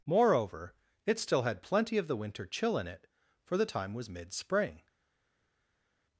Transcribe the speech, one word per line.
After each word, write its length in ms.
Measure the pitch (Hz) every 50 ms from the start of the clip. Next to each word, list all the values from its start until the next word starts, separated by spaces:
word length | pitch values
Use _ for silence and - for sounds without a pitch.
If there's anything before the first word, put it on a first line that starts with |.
| _
Moreover, 680 | 143 165 208 240 226 170 123 107 95 - 80 85 - - _ _ _ _ _ _
it 140 | 202 220 220
still 220 | - - 165 139
had 200 | 117 123 104 -
plenty 360 | - - 185 208 226 - 226 208
of 100 | 175 151
the 80 | 135
winter 300 | 107 107 104 - - 98
chill 320 | - - - 220 233 208 131
in 100 | 90 87
it, 200 | 90 - _ _ _ _ _ _ _ _ _
for 140 | - 175 190
the 80 | 220
time 300 | - - 107 95 95 104
was 140 | 120 120 101
mid 240 | 90 85 85 87
spring. 500 | - - - _ 185 202 202 120 78 78 _ _ _ _ _ _ _ _ _ _ _ _ _ _ _ _ _ _ _ _ _ _ _ _ _ _ _